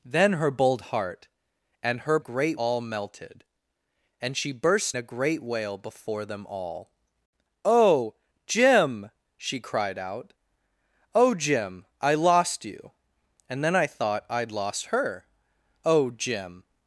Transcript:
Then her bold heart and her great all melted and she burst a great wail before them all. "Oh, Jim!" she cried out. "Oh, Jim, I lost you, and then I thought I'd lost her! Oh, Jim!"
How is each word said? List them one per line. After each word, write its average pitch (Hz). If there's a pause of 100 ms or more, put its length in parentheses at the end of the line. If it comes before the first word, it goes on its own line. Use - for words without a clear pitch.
Then 165
her 156
bold 131
heart 95 (560)
and 120
her 156
great 139
all 120
melted 110 (800)
and 131
she 143
burst 165
a 123
great 131
wail 110
before 107
them 101
all. 90 (760)
"Oh, 185 (320)
Jim!" 170 (260)
she -
cried 101
out. 95 (840)
"Oh, 247
Jim, 117 (140)
I 147
lost 175
you, - (580)
and 135
then 165
I 165
thought 104
I'd 117
lost 101
her! 127 (580)
Oh, 151
Jim!" 98 (220)